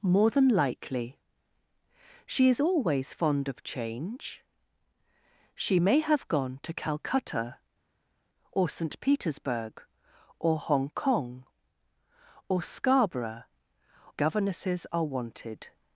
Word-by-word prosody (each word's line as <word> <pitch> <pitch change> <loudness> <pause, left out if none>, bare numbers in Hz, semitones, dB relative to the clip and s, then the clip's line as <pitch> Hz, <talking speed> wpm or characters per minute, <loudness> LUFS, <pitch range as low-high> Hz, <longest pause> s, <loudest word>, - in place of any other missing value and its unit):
More 200 +4 +5
than 270 0 +6
likely. 130 - 0 1.1
She 260 -1 +5
is 250 - +3
always 250 - +1
fond 145 -4 0
of 135 0 -6
change. 130 - -6 1.1
She 185 -3 +2
may 195 - +5
have 305 -2 +2
gone 135 -4 -1
to 165 - -4
Calcutta, 150 - -3 0.9
or 185 -4 +2
Saint 160 0 -4
Petersburg, 140 - -1 0.6
or 160 -1 +1
Hong 145 -3 0
Kong, 130 - -1 1.0
or 185 -2 +1
Scarborough, 170 - +1 0.7
governesses 185 +2 -1
are 170 -1 0
wanted. 120 -5 -7
160 Hz, 100 wpm, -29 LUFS, 130-210 Hz, 1.1 s, than